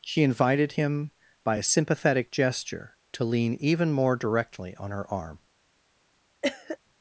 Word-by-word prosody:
She 155 - +1
invited 135 +2 +3
him 145 0 -1 0.3
by 110 -1 +1
a 105 - -4
sympathetic 150 -6 +3
gesture 130 -4 -2 0.2
to - - -3
lean 115 0 +1
even 160 +4 +1
more 130 -2 +3
directly 115 -5 -3
on 100 +1 -10
her 100 0 -7
arm. 85 -7 -8
125 Hz, 130 wpm, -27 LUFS, 115-145 Hz, 0.3 s, invited